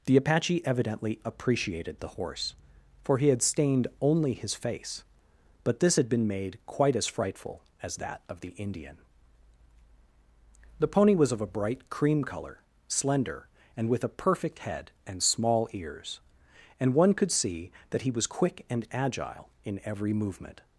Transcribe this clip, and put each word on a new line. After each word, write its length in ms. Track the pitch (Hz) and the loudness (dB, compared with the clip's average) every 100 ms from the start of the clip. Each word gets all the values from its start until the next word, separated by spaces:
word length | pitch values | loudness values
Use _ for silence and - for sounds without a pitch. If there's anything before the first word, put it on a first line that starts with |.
The 120 | - 131 | 6 4
Apache 480 | 131 160 156 170 | 6 0 2 0
evidently 540 | - 127 110 107 110 - | 0 0 0 -2 -4 -4
appreciated 760 | 110 - - 120 - 82 80 76 | -8 -4 -2 0 -2 -6 -8 -10
the 160 | - | -12
horse, 400 | - 85 - - - - - _ - | -8 -8 -8 -10 -12 -20 -20 _ -10
for 140 | - 131 | 0 4
he 80 | 147 | 4
had 140 | 123 | 4
stained 460 | - - 147 131 117 - | 2 2 4 4 0 0
only 340 | 139 165 147 | 2 4 2
his 220 | 104 107 | -2 -6
face, 480 | - 120 107 - - - _ _ _ _ _ | -6 -6 -6 -8 -12 -14 _ _ _ _ _
but 160 | - 120 | -2 4
this 180 | 175 165 | 4 4
had 120 | 117 | 4
been 180 | 120 110 | 2 0
made 320 | 98 95 90 - | -2 -6 -8 -14
quite 300 | - 143 120 | 2 4 4
as 100 | - | -2
frightful 560 | - 95 - - - _ _ | -2 -4 -4 -12 -14 _ _
as 160 | 92 87 | -10 -8
that 240 | 90 - - | -10 -10 -12
of 100 | 87 | -12
the 140 | - - | -12 -8
Indian. 420 | 101 90 69 - _ _ _ _ - _ - - _ - _ _ _ _ - - - - | -8 -8 -12 -18 _ _ _ _ -20 _ -20 -20 _ -20 _ _ _ _ -20 -20 -20 -4
The 80 | 151 | 0
pony 280 | 196 208 190 | 6 6 6
was 180 | 139 | 4
of 80 | 113 | 2
a 60 | 104 | -4
bright 440 | 110 104 131 - | -2 -2 -4 -8
cream 340 | - 147 151 | 0 2 2
color, 380 | 127 80 71 - _ _ _ | -2 -8 -12 -16 _ _ _
slender, 600 | - 139 139 98 69 - _ _ - | -2 0 0 0 -6 -14 _ _ -4
and 140 | 113 | 0
with 140 | 120 | 0
a 60 | 117 | -2
perfect 500 | - 190 180 - - | 0 0 0 -2 -6
head 320 | - 73 69 _ - | -8 -8 -10 _ -14
and 180 | 92 | -2
small 440 | - - 117 113 113 | -2 2 2 2 0
ears, 480 | 101 80 78 - - _ _ _ - - _ | -6 -10 -12 -14 -16 _ _ _ -20 -20 _
and 140 | 131 | 2
one 200 | 131 185 | 6 4
could 180 | 196 190 | 4 0
see 400 | - 107 85 87 - - | 0 -2 -6 -12 -18 -6
that 120 | 120 | -4
he 100 | 131 | -2
was 160 | 117 | -2
quick 400 | - - 175 - - | -4 0 -2 -2 -6
and 180 | 120 107 | -6 -4
agile 580 | 123 135 - 65 - - _ | -4 -2 -4 -8 -10 -20 _
in 180 | - 98 | -10 -8
every 280 | 110 101 104 | -8 -4 -2
movement. 480 | 107 104 87 - - _ | -2 -2 -6 -16 -18 _